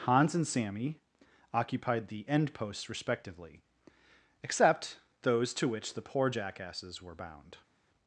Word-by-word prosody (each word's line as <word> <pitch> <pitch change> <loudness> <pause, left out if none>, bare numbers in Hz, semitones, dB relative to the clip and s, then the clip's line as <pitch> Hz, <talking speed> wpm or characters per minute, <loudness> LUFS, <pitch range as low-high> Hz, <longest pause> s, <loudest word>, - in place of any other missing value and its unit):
Hans 135 +5 +7
and 165 -4 +2
Sammy 125 +2 -2 0.6
occupied 115 -1 0
the 105 0 -10
end 150 0 +2
posts 105 -3 -6
respectively 85 -4 -6 0.8
(except - - +4 0.3
those 120 -1 +3
to 155 - +1
which 110 -3 -4
the - - -8
poor 130 +3 +1
jackasses 95 -6 -6
were 90 -2 -15
bound). 80 -5 -14
115 Hz, 125 wpm, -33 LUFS, 95-130 Hz, 0.8 s, Hans